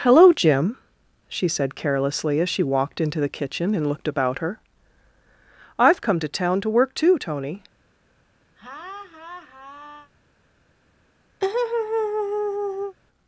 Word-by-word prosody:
"Hello, 325 +9 +10
Jim," 165 - +2 0.5
she 180 - -2
said 140 -5 -2
carelessly 145 +1 -1
as 175 +2 0
she - - 0
walked 135 +2 -2
into 155 -1 -2
the 145 -1 0
kitchen 170 +9 -3
and 155 -6 -1
looked 145 +2 -5
about 135 -4 -1
her. 180 +7 -5 1.2
"I've 345 - +6
come 200 -7 0
to 155 - -2
town 180 +5 -1
to 220 - -2
work, 250 +3 +2
too, 345 +1 +4
Tony." 150 - -7
160 Hz, 105 wpm, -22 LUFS, 145-210 Hz, 1.2 s, Hello